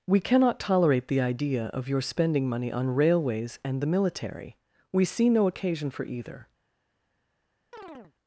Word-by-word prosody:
"We 200 +2 +5
cannot 250 +4 +3
tolerate 165 -10 +2
the 135 -1 +1
idea 125 -1 -2
of 130 +2 -7
your 135 0 -1
spending 145 -1 0
money 120 0 -4
on 125 +2 -3
railways 130 -5 +1
and 135 0 -4
the 145 - -1
military. 185 +1 -3 0.3
We 190 0 +3
see 235 +6 +2
no 220 -4 +4
occasion 170 -5 -3
for - - -8
either. 120 -1 -11
145 Hz, 145 wpm, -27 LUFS, 130-185 Hz, 0.3 s, We